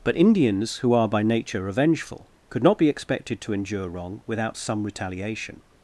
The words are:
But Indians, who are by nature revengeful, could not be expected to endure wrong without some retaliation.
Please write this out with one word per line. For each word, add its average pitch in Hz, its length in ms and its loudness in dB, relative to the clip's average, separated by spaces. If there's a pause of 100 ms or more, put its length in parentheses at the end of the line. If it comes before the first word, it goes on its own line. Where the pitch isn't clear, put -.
But - 140 0
Indians, 135 600 4
who 120 160 2
are 113 140 4
by 104 140 0
nature 113 400 0
revengeful, 127 680 -2 (180)
could 117 140 -4
not 185 140 6
be 156 120 4
expected - 540 -4
to 113 100 -6
endure 98 360 -4
wrong 90 380 -10
without 113 300 -4
some 107 280 -4
retaliation. 98 800 -8 (220)